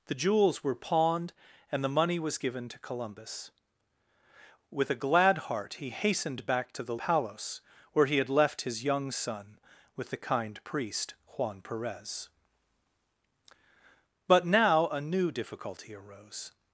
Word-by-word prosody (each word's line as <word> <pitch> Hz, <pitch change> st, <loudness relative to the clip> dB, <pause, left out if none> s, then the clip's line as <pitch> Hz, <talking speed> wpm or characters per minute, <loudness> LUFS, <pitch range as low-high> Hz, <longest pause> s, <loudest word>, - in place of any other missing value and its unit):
The 155 Hz, -, -4 dB
jewels 195 Hz, +4 st, +4 dB
were 135 Hz, -3 st, 0 dB
pawned 165 Hz, +2 st, +1 dB, 0.4 s
and 140 Hz, -2 st, -1 dB
the 135 Hz, -, +1 dB
money 165 Hz, +5 st, +2 dB
was 155 Hz, -2 st, -1 dB
given 130 Hz, -2 st, -4 dB
to -, -, -13 dB
Columbus. 110 Hz, -4 st, -8 dB, 1.2 s
With 140 Hz, -1 st, -1 dB
a -, -, +1 dB
glad 175 Hz, +7 st, +4 dB
heart -, -, -5 dB
he 140 Hz, -4 st, -8 dB
hastened 155 Hz, -, -1 dB
back 125 Hz, -1 st, -1 dB
to -, -, -6 dB
the 120 Hz, -1 st, -5 dB
Palos -, -, -1 dB, 0.3 s
where 150 Hz, -2 st, +6 dB
he 145 Hz, +1 st, +2 dB
had 135 Hz, -1 st, +2 dB
left 150 Hz, +1 st, +3 dB
his 120 Hz, 0 st, -4 dB
young 140 Hz, -1 st, 0 dB
son 105 Hz, -4 st, -5 dB, 0.4 s
with -, -, -8 dB
the -, -, -4 dB
kind 110 Hz, -5 st, -3 dB
priest 125 Hz, -10 st, -3 dB
Juan 100 Hz, -3 st, -5 dB
Perez. 115 Hz, +4 st, -6 dB, 2.0 s
But 180 Hz, -1 st, +7 dB
now 180 Hz, -5 st, +6 dB
a 145 Hz, -, -3 dB
new 175 Hz, +3 st, 0 dB
difficulty 115 Hz, -3 st, -9 dB
arose. 100 Hz, +1 st, -11 dB
140 Hz, 145 wpm, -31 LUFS, 120-165 Hz, 2.0 s, But